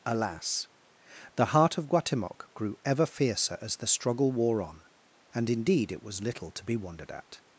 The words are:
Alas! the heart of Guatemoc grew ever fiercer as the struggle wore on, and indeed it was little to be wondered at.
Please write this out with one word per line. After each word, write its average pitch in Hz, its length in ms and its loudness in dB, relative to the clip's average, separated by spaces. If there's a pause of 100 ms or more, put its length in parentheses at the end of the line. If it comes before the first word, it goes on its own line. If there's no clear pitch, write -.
Alas! 110 640 -2 (680)
the 120 120 4
heart 156 300 6
of 160 80 -4
Guatemoc 139 680 -2
grew 107 280 -4
ever 139 220 4
fiercer 113 540 -2
as 107 180 -8
the 113 100 -6
struggle 131 440 2
wore 117 300 2
on, 80 220 -10 (500)
and 117 160 0
indeed 117 420 2
it 87 100 -10
was 101 220 -10
little 92 280 -6
to - 120 -12
be 117 140 -2
wondered 85 340 -10
at. - 300 -16 (160)